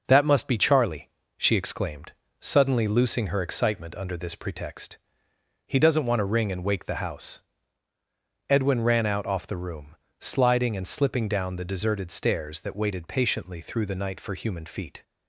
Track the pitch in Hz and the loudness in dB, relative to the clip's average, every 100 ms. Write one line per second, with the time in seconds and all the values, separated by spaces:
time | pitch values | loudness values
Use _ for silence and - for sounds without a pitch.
0 | - 135 147 143 - 117 - 139 110 78 | 6 4 6 2 2 0 4 4 4 -2
1 | - _ _ _ - 107 - - 90 73 | -12 _ _ _ 0 2 0 -2 -4 -6
2 | 78 _ _ _ - 147 131 123 107 110 | -16 _ _ _ 2 4 4 2 2 2
3 | 123 - 98 95 87 - 113 90 85 - | 2 0 0 -2 0 0 0 -2 -8 -8
4 | 95 85 87 - - - 78 - - - | -6 -4 -4 -4 -6 -6 -10 -8 -10 -10
5 | _ _ _ _ _ _ _ 135 160 151 | _ _ _ _ _ _ _ 4 4 4
6 | 123 117 101 113 104 90 92 101 - 82 | 2 0 2 0 0 -2 0 -2 -2 -4
7 | 92 71 - - _ _ _ _ _ _ | -6 -4 -6 -8 _ _ _ _ _ _
8 | _ _ _ _ - 139 135 127 117 117 | _ _ _ _ 2 2 4 2 2 2
9 | 110 104 104 92 - 92 90 80 71 76 | 2 -2 -2 -4 -2 -6 -6 -8 -12 -20
10 | _ _ - - 123 123 120 101 95 - | _ _ -2 2 4 4 0 -2 -2 0
11 | 135 127 107 101 92 90 90 95 110 101 | 0 0 0 -2 -2 -4 -4 -2 0 -2
12 | 90 - 123 92 76 78 101 98 104 107 | -2 0 0 -2 -4 -8 -8 -4 -4 -4
13 | 85 - 123 - 85 85 - 117 101 92 | -4 -2 0 -2 -6 -12 -6 -4 -2 -2
14 | 98 95 - 95 113 87 80 - 87 - | -4 -6 -8 -6 -4 -6 -8 -8 -8 -12
15 | _ _ | _ _